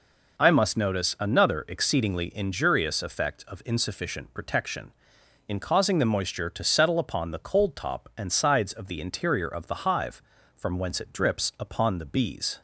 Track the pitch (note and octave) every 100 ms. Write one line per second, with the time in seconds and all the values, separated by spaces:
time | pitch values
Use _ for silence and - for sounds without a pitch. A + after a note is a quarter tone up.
0 | _ _ _ - D#3 D3+ G#2+ - G2+ F#2+
1 | F2+ - G#2 D3 F#3 D#2 - - - C#3+
2 | G#2+ F2+ F2 - G2 F#2 E3 C#3 D#2 -
3 | E2 - D2 - - G2 - A#2 - -
4 | F2 - C2 - - B2 - - G1+ _
5 | _ _ _ _ - G2+ - F3 G3 F3+
6 | A#2 G#2 F#2 - E2+ - - - D#3+ E3+
7 | - F#2 E2+ E2+ - G3 G3+ - C2+ C2
8 | - - F#2+ - D3 C3+ G2 - F#2+ E2
9 | E2+ - F3 B2 D#2+ E2+ - - F#3+ F3
10 | B1 - _ _ _ _ F#2 F2+ F2+ -
11 | - - D#3+ - - - - - A2 F2+
12 | D2 C3+ G#2+ - - -